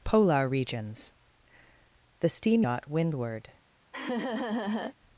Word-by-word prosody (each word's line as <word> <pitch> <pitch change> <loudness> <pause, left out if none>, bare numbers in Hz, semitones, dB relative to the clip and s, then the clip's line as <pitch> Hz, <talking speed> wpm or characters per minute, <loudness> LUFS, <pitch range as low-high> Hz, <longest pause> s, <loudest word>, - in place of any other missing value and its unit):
POLAR 165 - +5
REGIONS 120 -5 -3 1.1
The 170 - +4
steam 225 +6 +5
yacht 125 - 0
Windward 140 -9 -3
135 Hz, 70 wpm, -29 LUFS, 120-170 Hz, 1.1 s, POLAR